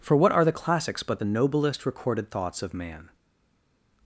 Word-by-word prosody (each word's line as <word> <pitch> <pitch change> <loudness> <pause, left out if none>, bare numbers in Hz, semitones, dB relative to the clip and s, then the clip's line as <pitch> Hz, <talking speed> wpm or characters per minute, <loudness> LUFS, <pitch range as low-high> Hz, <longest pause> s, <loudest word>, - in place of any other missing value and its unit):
For 150 - +4
what 200 +8 +7
are 170 - +5
the 160 - +4
classics 165 0 -2
but 115 - -4
the 110 - -5
noblest 140 +7 0
recorded 115 -4 -3
thoughts 95 -4 -5
of 100 - -8
man? 85 -2 -11
120 Hz, 180 wpm, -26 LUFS, 100-150 Hz, -, what